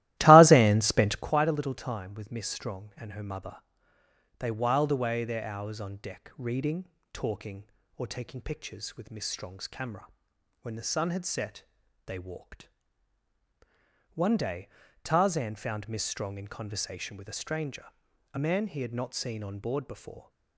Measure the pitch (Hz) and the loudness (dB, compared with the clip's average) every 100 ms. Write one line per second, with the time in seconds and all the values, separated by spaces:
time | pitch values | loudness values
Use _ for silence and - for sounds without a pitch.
0 | _ _ - 156 165 143 110 104 - - | _ _ 12 12 12 10 10 6 4 4
1 | 107 - - 147 156 151 139 127 - 110 | 2 0 -2 0 2 0 -6 -8 -8 -8
2 | 92 101 104 113 98 - 120 95 104 - | -8 -12 -10 -8 -8 -8 -8 -10 -14 -14
3 | 110 98 101 95 95 - _ _ _ _ | -12 -10 -8 -8 -10 -16 _ _ _ _
4 | _ _ _ _ 120 110 120 135 147 135 | _ _ _ _ -6 0 2 2 2 0
5 | 120 117 117 113 107 101 104 110 101 98 | 0 -2 -4 -6 -6 -8 -8 -8 -10 -10
6 | 98 90 - - 120 127 147 170 185 _ | -12 -14 -18 -10 -4 -2 -4 -6 -10 _
7 | _ - 120 107 110 98 104 _ _ - | _ -6 -6 -6 -10 -14 -18 _ _ -12
8 | 120 - 120 127 - 156 - 98 - - | -10 -8 -10 -10 -8 -10 -10 -12 -12 -14
9 | - 110 - - 90 95 - - 127 101 | -14 -10 -8 -8 -10 -12 -14 -10 -10 -10
10 | - _ _ _ _ _ 120 113 - 156 | -16 _ _ _ _ _ -10 -8 -4 -2
11 | 170 180 175 - 104 - _ _ _ _ | -2 -4 -4 -4 -6 -8 _ _ _ _
12 | - 92 92 87 - - - _ _ _ | -12 -10 -10 -14 -16 -20 -20 _ _ _
13 | _ _ _ _ _ _ _ _ _ _ | _ _ _ _ _ _ _ _ _ _
14 | _ - 180 226 117 90 - - - _ | _ -2 0 2 0 -4 -10 -20 -20 _
15 | - 160 196 156 113 107 123 107 104 110 | 0 2 4 0 -4 -6 -6 -6 -6 -4
16 | - - 101 101 101 - 107 104 - 95 | -4 -4 -6 -8 -12 -10 -8 -6 -8 -8
17 | - 98 98 - - 156 151 - - _ | -10 -12 -10 -10 -6 -4 -4 -8 -18 _
18 | _ _ _ - 151 190 214 151 120 120 | _ _ _ -4 0 0 -2 -6 -6 -4
19 | 123 - 127 110 101 101 117 139 127 107 | -6 -6 -6 -6 -8 -6 -4 -4 -6 -14
20 | - - - _ _ | -14 -16 -20 _ _